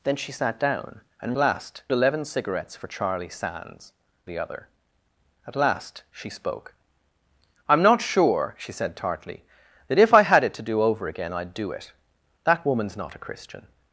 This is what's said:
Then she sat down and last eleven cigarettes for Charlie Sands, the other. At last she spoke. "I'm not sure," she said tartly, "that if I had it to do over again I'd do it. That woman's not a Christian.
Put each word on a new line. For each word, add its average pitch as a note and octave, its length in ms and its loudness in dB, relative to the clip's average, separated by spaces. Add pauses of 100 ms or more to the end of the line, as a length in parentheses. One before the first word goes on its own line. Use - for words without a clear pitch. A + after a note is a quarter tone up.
Then C#3 120 0
she - 160 -10
sat B2 280 -4
down C#3 420 -2 (200)
and A#2+ 160 -4
last - 560 -2
eleven C3+ 320 2
cigarettes F#2+ 520 -6
for - 100 -12
Charlie F#2 420 -6
Sands, - 640 -12 (320)
the E2+ 140 -8
other. - 300 -8 (760)
At B2 100 -12
last C3 560 -2
she - 180 -12
spoke. - 440 -8 (960)
"I'm D3+ 140 6
not G#3+ 180 6
sure," G#2+ 560 2
she - 160 -14
said F2+ 240 -6
tartly, - 460 -8 (460)
"that C#3 100 2
if A3 160 8
I G#3+ 80 12
had E3 220 6
it A2 100 0
to - 80 -12
do A2 200 0
over G2+ 260 2
again E2+ 240 -6
I'd F2+ 220 -8
do G2+ 180 -6
it. - 200 -12 (520)
That E3 200 2
woman's A2+ 320 -2
not F#2 200 -8
a - 20 -18
Christian. - 480 -16 (260)